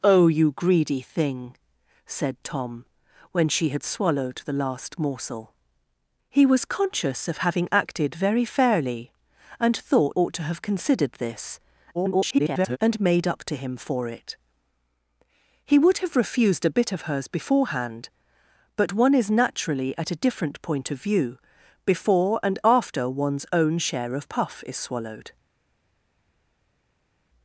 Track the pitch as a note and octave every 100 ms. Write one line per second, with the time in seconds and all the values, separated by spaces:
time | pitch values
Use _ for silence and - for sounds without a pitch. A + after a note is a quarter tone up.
0 | G3+ F#3+ E3+ D#3 D#3 - F3 F3 D3 C3+
1 | - - D3 B2+ B2 - _ _ _ _
2 | - - C#3 B2+ - C#3+ B2 A#2+ - _
3 | _ _ - F3+ D#3 - D#3 C#3 - -
4 | F#3+ C#3+ B2+ - - C#3+ C3+ B2+ - -
5 | D3+ B2+ - A#2 A2 _ _ _ _ _
6 | _ _ _ C#4 C4+ C4 - - G4 -
7 | D3 C3 - - F3+ F3 F3 G3+ - -
8 | D3 D#3+ G3 A3+ A#3 - B3+ G3 B2+ A#2+
9 | A#2+ _ _ _ - - A#3 A3+ - B3+
10 | C#3+ - F3 - D3+ E3+ - G3 - B3+
11 | C3+ - A#2 A2+ - - _ _ _ E3+
12 | F#3+ F#3 - C#4 D3 D3 F#3 B2 A3+ A3
13 | F#3 F3 F3 - - C#3 C3 B2 - B2+
14 | A#2+ A2+ - - _ _ _ _ _ _
15 | _ _ _ _ _ _ - C#4+ E4+ F4+
16 | F4+ C4 G#3+ - A3 F3+ E3 A#3+ A#3 F#3
17 | - C#3 - F3 - C#4 B3+ C#3 A#2+ A2+
18 | - _ _ _ _ _ _ - G3+ G3+
19 | B3+ C#4 G3+ A3 B3 - - C#3 C3 -
20 | D#3+ E3 B3+ - D3 - - C#3+ - C3+
21 | G3+ G#3 B2 B2 _ _ _ _ - F3+
22 | - F#3 F#3 A3+ G3 F#3+ A3 B3 - C#3+
23 | B2+ C3+ C#3+ C#3+ - F3 D#3 E3 - C3+
24 | A#2+ C3+ - - D3+ - - - - B2
25 | A2+ A2 - _ _ _ _ _ _ _
26 | _ _ _ _ _ _ _ _ _ _
27 | _ _ _ _